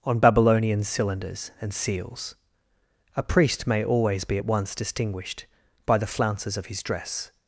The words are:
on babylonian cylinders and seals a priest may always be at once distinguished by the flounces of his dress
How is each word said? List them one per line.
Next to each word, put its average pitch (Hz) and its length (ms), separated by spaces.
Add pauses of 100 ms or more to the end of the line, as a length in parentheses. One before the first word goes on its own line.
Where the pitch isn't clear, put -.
on 120 160
babylonian 113 640
cylinders 95 680 (100)
and 107 120
seals - 640 (800)
a 139 80
priest - 440
may 110 160
always 107 400
be 98 140
at 101 100
once 107 300
distinguished - 720 (400)
by 113 120
the 104 100
flounces 104 500
of 98 100
his 98 160
dress - 480 (160)